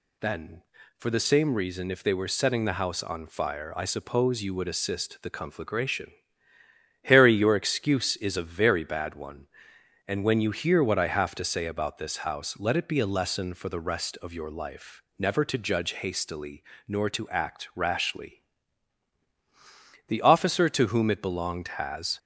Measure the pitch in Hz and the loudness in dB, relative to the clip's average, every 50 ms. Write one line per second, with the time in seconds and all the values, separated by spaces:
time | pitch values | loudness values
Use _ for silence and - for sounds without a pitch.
0 | _ _ _ _ - 107 107 82 78 87 87 85 _ _ _ - - - _ _ | _ _ _ _ -4 -4 -4 -4 -8 -12 -16 -18 _ _ _ -20 -20 -20 _ _
1 | - 120 113 113 - - 143 147 156 151 123 107 92 92 87 92 90 92 95 - | -4 0 0 2 4 6 6 6 6 4 2 0 -2 -2 -4 -4 -4 -4 -4 0
2 | - 107 95 92 95 95 - - - 131 120 117 110 107 92 95 95 90 87 - | 0 0 0 0 -2 -4 -2 0 0 2 2 2 0 0 0 0 -2 -2 -2 -6
3 | - - 82 82 80 78 - - 80 73 71 73 76 80 82 87 92 - - 110 | -6 -6 -8 -8 -8 -10 -6 -4 -4 -4 -4 -6 -10 -8 -6 -6 -6 -4 -4 -6
4 | - - - 120 123 127 127 113 104 98 92 92 90 87 82 - - - 92 85 | -6 -2 0 2 2 2 0 -2 -4 -4 -4 -2 -4 -4 -4 -4 -4 -4 -4 -4
5 | - - - - - 87 - - 71 71 - - 80 - 104 113 131 135 - - | -6 -10 -10 -12 -12 -10 -8 -8 -10 -10 -10 -12 -10 -6 -4 -4 -2 -2 -4 -6
6 | 78 - - _ _ _ _ _ _ _ _ _ - _ _ _ _ _ _ _ | -8 -14 -18 _ _ _ _ _ _ _ _ _ -20 _ _ _ _ _ _ _
7 | _ - 131 135 131 120 113 101 104 107 107 98 - - - - - 147 143 127 | _ 8 10 10 10 10 8 6 6 4 4 4 2 -2 -4 -2 0 0 0 2
8 | - - - - 107 101 92 95 85 82 82 90 107 120 101 85 78 - 80 78 | 0 -2 -4 -2 -4 -2 -2 -2 -6 -6 0 2 4 4 4 2 0 -4 -4 -4
9 | 78 78 - 73 71 69 73 71 71 _ _ - - - - - _ _ _ _ | -4 -6 -8 -10 -14 -12 -14 -16 -20 _ _ -20 -20 -20 -20 -20 _ _ _ _
10 | _ - 98 101 98 110 110 110 110 110 101 - - 160 180 170 143 110 104 95 | _ -4 -4 0 2 4 4 4 2 0 -2 -2 0 2 4 4 4 4 4 2
11 | 87 82 80 101 95 - - - 90 - - 92 82 82 78 82 78 73 - - | 2 2 2 0 0 0 -2 -6 -6 -4 -4 -2 -4 -4 -4 -4 -4 -4 -4 -6
12 | - 78 - - - 87 73 73 73 - - - 101 110 131 170 160 - 156 139 | -8 -8 -8 -6 -4 -4 -4 -4 -8 -10 -10 -4 -2 0 0 0 -2 0 0 0
13 | 110 98 98 92 92 - - - 95 90 87 - - 92 87 85 82 87 85 82 | 0 0 0 -2 -2 -2 -2 -4 -4 -6 -6 -8 -8 -6 -6 -4 -4 -4 -4 -4
14 | - - - - - 87 85 82 78 78 78 80 78 71 67 - - - - - | -6 -8 -10 -10 -12 -10 -8 -8 -8 -8 -8 -8 -8 -8 -10 -14 -18 -20 -20 -20
15 | _ _ _ - 95 98 101 147 147 - - 123 101 - 98 87 87 - - - | _ _ _ -2 -2 0 2 2 0 0 -2 -4 -2 -2 -2 0 -2 -4 -6 -6
16 | - 95 - - - - 82 76 73 73 71 76 _ - - - _ - 101 104 | -6 -6 -6 -6 -8 -6 -8 -8 -8 -10 -12 -16 _ -20 -20 -20 _ -4 -2 0
17 | 104 104 - - 104 - 92 90 80 76 - - - - _ 90 87 87 85 85 | 0 0 -2 -4 -8 -4 -2 -2 -2 -2 -6 -14 -18 -14 _ -2 0 0 0 0
18 | - - - 76 71 73 - _ _ _ _ _ _ _ _ _ _ _ _ _ | -2 -4 -6 -8 -14 -14 -16 _ _ _ _ _ _ _ _ _ _ _ _ _
19 | _ _ _ _ _ _ _ _ _ _ _ _ - - - - - - - - | _ _ _ _ _ _ _ _ _ _ _ _ -20 -20 -20 -20 -20 -20 -20 -20
20 | _ _ 113 107 - - 160 165 - 180 - - 180 151 - - 127 104 113 117 | _ _ -4 4 8 8 8 8 6 0 2 2 2 2 4 2 2 4 4 2
21 | 113 110 104 - - 95 90 87 87 87 87 90 87 - - - 78 69 71 76 | 2 2 0 0 -2 -4 -2 -2 -2 -2 -4 -4 -8 -8 -6 -6 -6 -6 -6 -6
22 | 87 - - - _ | -6 -6 -6 -6 _